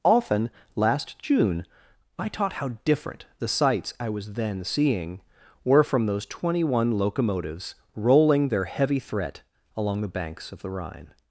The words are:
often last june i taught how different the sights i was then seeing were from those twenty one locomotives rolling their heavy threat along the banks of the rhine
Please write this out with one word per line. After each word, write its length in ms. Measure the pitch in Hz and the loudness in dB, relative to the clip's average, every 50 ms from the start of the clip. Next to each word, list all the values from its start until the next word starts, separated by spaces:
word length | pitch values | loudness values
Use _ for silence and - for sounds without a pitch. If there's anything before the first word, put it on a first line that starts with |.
| _ | _
often 460 | 180 220 240 233 - 107 104 113 117 _ - - _ _ | 6 4 4 4 2 0 0 0 -2 _ -14 -20 _ _
last 440 | 107 107 110 127 147 - - - - | 0 2 2 2 0 -4 -8 -14 -14
june 460 | - - 285 254 139 98 85 85 - _ _ _ _ _ _ _ _ _ _ | -2 2 4 4 4 2 2 -2 -6 _ _ _ _ _ _ _ _ _ _
i 100 | - 220 | -8 -8
taught 260 | 214 - - 208 190 - | -8 -2 -2 -2 -2 -2
how 260 | - 139 135 117 - _ | -4 -6 -6 -6 -4 _
different 400 | 151 147 143 - - - - - _ _ _ | 0 0 0 0 -12 -12 -12 -20 _ _ _
the 80 | - | -6
sights 460 | - - - 151 135 123 95 - - - _ | -4 0 0 2 2 2 0 -4 -8 -10 _
i 100 | 123 113 | -6 -4
was 240 | 107 104 98 107 101 | -4 -4 -6 -6 -6
then 300 | 117 110 107 101 95 90 | -4 -4 -2 -4 -4 -6
seeing 580 | - - 143 151 147 117 92 82 85 90 95 _ _ _ _ - - _ _ _ | -4 -2 0 2 2 2 0 -2 -6 -10 -12 _ _ _ _ -20 -20 _ _ _
were 200 | 127 135 151 147 | 4 6 6 6
from 220 | - - 123 113 | 4 2 0 0
those 200 | 104 101 101 - | 0 0 -4 -4
twenty 380 | _ - - - 170 170 175 165 | _ -10 -4 -2 -2 0 0 0
one 280 | 151 127 117 117 120 | 0 2 2 2 2
locomotives 840 | 113 101 98 101 - - 120 107 98 92 82 80 78 87 - - - _ _ _ _ | 2 2 0 0 0 0 0 0 0 -2 -4 -6 -8 -10 -12 -14 -16 _ _ _ _
rolling 540 | 110 104 120 131 151 156 151 143 143 143 135 | -2 2 6 6 6 6 6 4 2 2 2
their 160 | 117 98 95 | 0 -2 -2
heavy 340 | 92 - - 139 135 143 135 | -4 0 -2 0 0 0 -4
threat 420 | - - - 104 87 71 - - _ _ _ _ _ _ _ | -4 -4 -4 -4 -4 -4 -8 -12 _ _ _ _ _ _ _
along 240 | 110 104 104 101 104 | -4 -2 -2 -2 -2
the 60 | 104 | -4
banks 440 | 95 - 95 85 80 80 - - - | -4 -4 -6 -6 -6 -8 -12 -14 -16
of 100 | 98 90 | -14 -10
the 80 | - 95 | -8 -8
rhine 440 | 95 95 87 76 71 71 73 73 _ _ _ _ | -6 -6 -6 -8 -10 -14 -18 -20 _ _ _ _